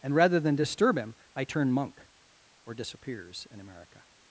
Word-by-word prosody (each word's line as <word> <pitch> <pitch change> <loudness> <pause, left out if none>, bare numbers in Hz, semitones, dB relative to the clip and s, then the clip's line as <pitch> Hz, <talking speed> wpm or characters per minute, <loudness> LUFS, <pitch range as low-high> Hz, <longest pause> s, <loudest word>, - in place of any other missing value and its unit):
And 140 +2 -2
rather 175 +1 +7
than 155 -2 +2
disturb 175 - +3
him, 115 -1 -6 0.2
I 135 - -2
turn 140 -1 0
monk, 135 +1 -3 0.6
or - - -11
disappears 95 -8 -10
in 105 - -18
America." 95 -3 -21
135 Hz, 165 wpm, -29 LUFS, 105-155 Hz, 0.6 s, rather